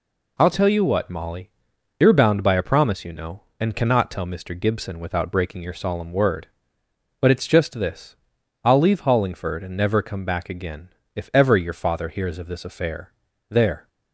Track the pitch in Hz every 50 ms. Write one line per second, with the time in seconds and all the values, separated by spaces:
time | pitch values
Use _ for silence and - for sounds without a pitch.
0 | _ _ _ _ _ _ _ - 143 175 - - 202 202 208 214 196 151 107 90
1 | - - 90 82 85 82 85 92 92 _ _ _ _ _ _ _ _ _ _ _
2 | 160 214 202 147 123 107 104 101 95 98 92 92 92 - 135 147 151 120 95 -
3 | - 87 82 80 82 82 92 107 _ _ _ _ 113 113 107 - 117 113 127 123
4 | - - - 101 92 90 90 85 - - 87 90 101 110 113 110 - - 90 85
5 | 85 82 - 87 85 85 - 95 90 - - 92 85 90 87 - - 95 87 85
6 | 82 85 87 95 104 95 82 80 - _ _ _ _ _ _ _ _ _ _ _
7 | _ _ _ _ - 127 131 - - - - 165 151 - - 120 101 85 - -
8 | - - _ _ _ _ _ _ _ _ _ _ - 117 131 139 156 190 202 -
9 | - 139 123 113 98 95 85 - - 82 78 82 95 92 92 95 101 101 107 107
10 | - - 104 95 95 92 90 87 - - 92 87 90 85 78 73 85 - _ _
11 | _ _ _ - - - - 135 139 131 117 95 85 85 82 - - 87 82 80
12 | 82 80 - 101 92 90 82 87 85 85 87 85 - 92 - - 92 82 78 -
13 | - _ _ _ _ _ _ _ _ _ 101 117 113 98 78 - _ _ _ _
14 | _ _